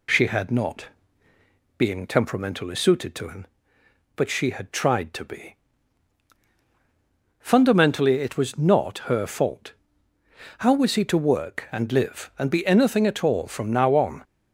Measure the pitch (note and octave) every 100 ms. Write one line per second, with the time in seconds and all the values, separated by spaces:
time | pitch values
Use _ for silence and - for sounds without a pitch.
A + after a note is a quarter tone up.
0 | - - A#2+ A2+ F2+ A#2+ F#2+ - - _
1 | _ _ _ _ _ _ _ _ G#2+ F#2
2 | F#2 B2+ A2 G2 G2 F2 F2+ F2+ - F3
3 | - - - F#2+ F#2+ _ _ _ _ _
4 | _ - C#3 - C3 - G2 - C#3+ A#2
5 | E2 - - - - _ _ _ _ _
6 | _ _ _ _ _ _ _ _ _ _
7 | _ _ _ _ - B3 C4 F#3+ D#3 C#3
8 | C#3 C3 C3+ - B2+ - D#3 F#3+ F2 -
9 | - A#2+ G2+ - A#2+ - - _ _ _
10 | _ _ _ _ - - A#3 C#4 B3 -
11 | G3 E3+ D3 G2+ E2 - - A2+ A2+ B2+
12 | A#2+ - - - C#3 E3+ F#3 F#3+ B3+ G#3+
13 | G#3+ - D#3+ G2 E2 - G#2+ A#2+ C3 C#3+
14 | G#2+ D#2 - _ _